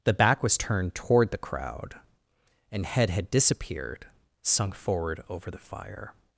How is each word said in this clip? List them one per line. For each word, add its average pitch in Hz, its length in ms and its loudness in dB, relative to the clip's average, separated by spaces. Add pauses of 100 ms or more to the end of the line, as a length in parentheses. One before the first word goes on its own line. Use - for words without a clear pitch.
The 117 100 2
back 113 280 4
was 117 160 2
turned 92 400 -2
toward 120 360 4
the - 80 -4
crowd, - 580 -10 (720)
and 92 160 -4
head 117 240 2
had 92 200 -2
disappeared, - 760 0 (360)
sunk 95 320 0
forward 82 540 -2
over 90 220 -8
the - 80 -12
fire. - 560 -14 (240)